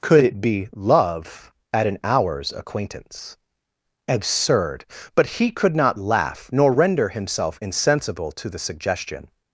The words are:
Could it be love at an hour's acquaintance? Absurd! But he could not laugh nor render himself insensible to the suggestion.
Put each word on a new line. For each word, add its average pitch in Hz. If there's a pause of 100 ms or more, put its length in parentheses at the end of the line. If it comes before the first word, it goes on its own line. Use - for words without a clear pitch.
Could 151
it 104
be 101
love 95 (200)
at 110
an 98
hour's 92
acquaintance? - (720)
Absurd! 101 (280)
But 151
he 233
could 175
not 131
laugh 98
nor 135
render 143
himself 95
insensible 98
to -
the 90
suggestion. 80 (240)